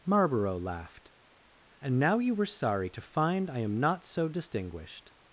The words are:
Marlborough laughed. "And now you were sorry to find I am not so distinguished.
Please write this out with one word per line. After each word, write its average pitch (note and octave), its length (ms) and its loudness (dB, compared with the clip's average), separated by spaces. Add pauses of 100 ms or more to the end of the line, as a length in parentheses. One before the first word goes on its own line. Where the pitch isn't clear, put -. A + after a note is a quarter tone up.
Marlborough C3+ 520 4
laughed. F2 540 -8 (680)
"And C3 180 0
now F3 200 4
you B3 160 2
were G3+ 100 2
sorry G2+ 440 0
to - 120 -10
find F3+ 480 0
I B2+ 100 -4
am G#2+ 200 0
not E3+ 260 0
so E3 240 -2
distinguished. F#2 840 -8 (200)